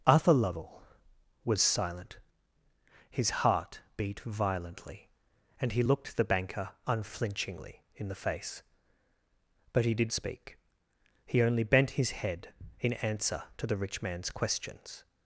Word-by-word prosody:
Arthur 160 Hz, +2 st, +9 dB
Lovell 90 Hz, -, -1 dB, 0.6 s
was -, -, +3 dB
silent, 90 Hz, +1 st, +2 dB, 0.9 s
his -, -, +2 dB
heart -, -, +1 dB, 0.2 s
beat 100 Hz, -2 st, -4 dB
violently, 95 Hz, -6 st, -4 dB, 0.5 s
and 120 Hz, -4 st, -1 dB
he 120 Hz, +2 st, +3 dB
looked 135 Hz, +3 st, +1 dB
the 115 Hz, -, +4 dB
banker 95 Hz, 0 st, -1 dB, 0.2 s
unflinchingly 110 Hz, -2 st, -4 dB
in 105 Hz, -, -8 dB
the 95 Hz, -, -7 dB
face; -, -, -5 dB, 1.1 s
but 120 Hz, -, +4 dB
he 115 Hz, -1 st, +2 dB
did 115 Hz, 0 st, +1 dB
speak, -, -, -5 dB, 0.7 s
he 125 Hz, -, +4 dB
only 115 Hz, 0 st, +3 dB
bent 130 Hz, +4 st, +6 dB
his 130 Hz, -5 st, +1 dB
head -, -, -6 dB, 0.2 s
in 120 Hz, -1 st, +1 dB
answer 110 Hz, -1 st, -1 dB
to -, -, -4 dB
the 105 Hz, -, 0 dB
rich 100 Hz, 0 st, -5 dB
man's 90 Hz, 0 st, -4 dB
questions. -, -, -4 dB
110 Hz, 130 wpm, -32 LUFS, 95-120 Hz, 1.1 s, Arthur